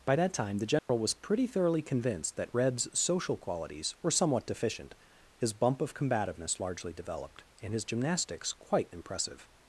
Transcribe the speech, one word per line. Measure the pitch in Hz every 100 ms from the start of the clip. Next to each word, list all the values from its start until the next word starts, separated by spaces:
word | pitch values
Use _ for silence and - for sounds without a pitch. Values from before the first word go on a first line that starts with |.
By | -
that | 143 185
time | - 104 101
the | 110
General | - - 117
was | 110
pretty | - - 214 240
thoroughly | 196 175 165
convinced | 151 127 123 92 - -
that | 90
"Reb's" | 120 131 123 - -
social | - 180 -
qualities | 127 - 87 76 76 - -
were | 170
somewhat | - 170 123
deficient, | - 113 113 - 69 - - - -
his | - 117
bump | 104 123 139
of | 156
combativeness | - 139 117 98 82 82 -
largely | 92 87 90
developed, | 85 87 80 67 - - -
and | 98
his | 110
gymnastics | - 117 139 175 - 80 -
quite | - - 180 95
impressive. | 85 - 92 - - - -